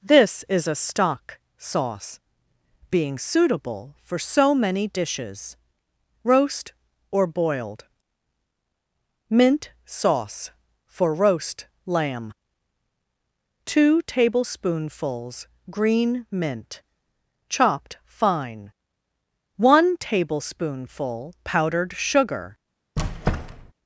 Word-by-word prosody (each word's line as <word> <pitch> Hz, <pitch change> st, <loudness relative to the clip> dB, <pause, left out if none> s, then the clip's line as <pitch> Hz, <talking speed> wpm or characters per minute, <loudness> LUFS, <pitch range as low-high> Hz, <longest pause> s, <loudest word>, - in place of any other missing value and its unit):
This 255 Hz, -2 st, +6 dB
is 180 Hz, -4 st, +1 dB
a 160 Hz, -, 0 dB
"stock" 145 Hz, -, -1 dB, 0.2 s
sauce, -, -, -5 dB, 0.7 s
being 150 Hz, -7 st, 0 dB
suitable 140 Hz, -, -1 dB
for 175 Hz, -, -6 dB
so 280 Hz, -, +3 dB
many 205 Hz, -3 st, 0 dB
dishes, 115 Hz, -, -6 dB, 0.7 s
roast 260 Hz, +4 st, +3 dB, 0.4 s
or 195 Hz, -1 st, +2 dB
boiled. 145 Hz, -11 st, -3 dB, 1.5 s
MINT 250 Hz, +6 st, +4 dB
SAUCE -, -, -2 dB, 0.3 s
FOR 175 Hz, -4 st, -1 dB
ROAST 190 Hz, -1 st, +1 dB, 0.2 s
LAMB. 140 Hz, -11 st, -3 dB, 1.3 s
Two 300 Hz, +2 st, +5 dB
tablespoonfuls 160 Hz, -, -2 dB, 0.2 s
green 230 Hz, +4 st, +1 dB
mint, 155 Hz, -, -6 dB, 0.7 s
chopped -, -, +1 dB
fine. 125 Hz, -, -2 dB, 0.9 s
One 310 Hz, -, +7 dB
tablespoonful 150 Hz, -, -5 dB
powdered 170 Hz, +2 st, 0 dB
sugar. 275 Hz, +4 st, 0 dB
175 Hz, 75 wpm, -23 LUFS, 140-235 Hz, 1.5 s, One